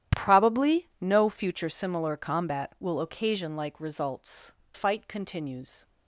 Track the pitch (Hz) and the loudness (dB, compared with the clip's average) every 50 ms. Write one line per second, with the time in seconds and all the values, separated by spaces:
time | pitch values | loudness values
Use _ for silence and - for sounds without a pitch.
0 | _ _ - - - - 196 196 208 226 226 247 277 294 320 349 - _ _ _ | _ _ -6 -2 6 8 8 8 8 6 4 4 4 4 4 2 0 _ _ _
1 | 180 185 196 214 214 214 - - 220 185 - - 175 160 - - 202 185 180 170 | 0 4 4 4 4 4 0 -2 -4 -4 -2 -2 -6 -6 -4 -4 -4 -4 -2 -2
2 | 160 156 151 147 - - 147 170 175 160 147 139 139 - - _ - 180 165 139 | -2 -2 -4 -4 -4 -2 -2 -2 -2 -2 -4 -4 -6 -8 -10 _ -4 -2 -2 -2
3 | 165 160 - - 226 220 214 196 180 156 156 151 151 147 - - 156 156 147 - | -2 -4 -6 -4 -2 -2 -2 -2 -4 -6 -6 -6 -6 -6 -8 -8 -10 -8 -4 -4
4 | 151 139 131 - _ - - - - - _ _ _ _ - - - 196 208 220 | -4 -4 -4 -8 _ -16 -18 -16 -18 -20 _ _ _ _ -12 -2 -2 -2 -2 -2
5 | _ - - 208 190 - - 170 151 139 127 127 135 - - - - _ _ _ | _ -10 -8 -8 -8 -6 -6 -6 -6 -6 -8 -10 -12 -14 -18 -20 -20 _ _ _
6 | _ | _